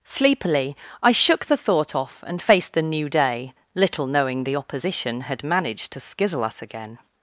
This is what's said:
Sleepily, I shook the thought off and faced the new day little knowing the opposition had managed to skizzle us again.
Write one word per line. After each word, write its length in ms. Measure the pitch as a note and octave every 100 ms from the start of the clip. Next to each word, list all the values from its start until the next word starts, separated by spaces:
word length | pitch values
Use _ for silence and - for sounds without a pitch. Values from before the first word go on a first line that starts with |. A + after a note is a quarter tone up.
Sleepily, 720 | - - C4+ C4+ F3+ D3 C3+ - - -
I 100 | A#3+
shook 340 | A#3+ - D#4+
the 120 | - D4
thought 380 | - E3 D3+
off 280 | C#3+ C3+ -
and 160 | - F3
faced 340 | - G3 -
the 100 | E3
new 260 | D#3+ D#3 D3+
day 440 | D#3 C3+ A#2+ C3 _ _
little 320 | F3+ F#3 - C3+
knowing 360 | C#3+ C3 B2+
the 140 | C3 C#3
opposition 640 | - C#3 - - - A#2
had 220 | A#2+ C3+
managed 500 | D3 F3+ D3+ A2 -
to 60 | C#3
skizzle 440 | - - G3 D3+
us 180 | A2 -
again. 380 | A2 A2+ A2 A#2 _ _